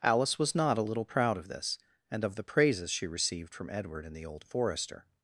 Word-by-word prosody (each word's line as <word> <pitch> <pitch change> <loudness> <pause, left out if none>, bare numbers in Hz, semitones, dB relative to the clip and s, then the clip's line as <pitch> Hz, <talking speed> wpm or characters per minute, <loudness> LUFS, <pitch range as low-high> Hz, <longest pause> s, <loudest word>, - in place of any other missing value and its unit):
Alice 125 +5 +4
was 155 +1 +2
not 155 -7 +4
a 110 - +3
little 110 +1 -2
proud 120 -2 +2
of 90 - -11
this, - - -3 0.3
and 110 0 -5
of 100 -3 -1
the 110 - -7
praises 140 - +4
she 95 - -1
received 85 0 -1
from - - -10
Edward 80 -7 -7
and 80 -1 -13
the 80 0 -11
old 75 -2 -12
forester. - - -2
110 Hz, 230 wpm, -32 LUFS, 85-120 Hz, 0.3 s, Alice